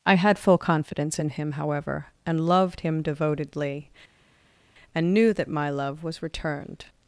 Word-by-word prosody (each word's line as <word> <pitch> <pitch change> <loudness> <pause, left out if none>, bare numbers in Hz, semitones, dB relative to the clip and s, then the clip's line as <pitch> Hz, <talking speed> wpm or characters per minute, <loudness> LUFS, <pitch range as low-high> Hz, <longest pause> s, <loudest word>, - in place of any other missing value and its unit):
I 195 - +8
had 200 +2 +5
full 185 -4 +6
confidence 155 -2 -1
in 155 -2 -1
him, 150 +2 -5
however, 145 0 -4 0.2
and 165 0 0
loved 180 +1 +3
him 160 -2 -2
devotedly, 150 -2 -3 1.0
and 165 +3 +1
knew 220 +1 +6
that - - -3
my 150 -2 -2
love 140 +2 -4
was 165 0 -7
returned. 155 -2 -7
155 Hz, 155 wpm, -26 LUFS, 145-170 Hz, 1.0 s, I